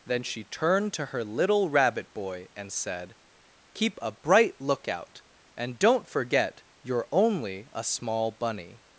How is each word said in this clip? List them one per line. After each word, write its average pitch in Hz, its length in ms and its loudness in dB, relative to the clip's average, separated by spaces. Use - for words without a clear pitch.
Then 123 180 -2
she 113 200 -8
turned 190 500 0
to 143 140 -6
her 120 160 -4
little 175 460 2
rabbit 123 440 2
boy 92 420 -6
and 101 180 -10
said, 92 420 -6
"Keep - 260 -2
a 113 120 -4
bright 196 480 2
lookout, 131 640 -4
and 123 220 -6
don't 233 300 4
forget 123 540 0
you're 123 300 -2
only 135 600 0
a 113 120 -6
small 113 480 -2
bunny." 107 520 -6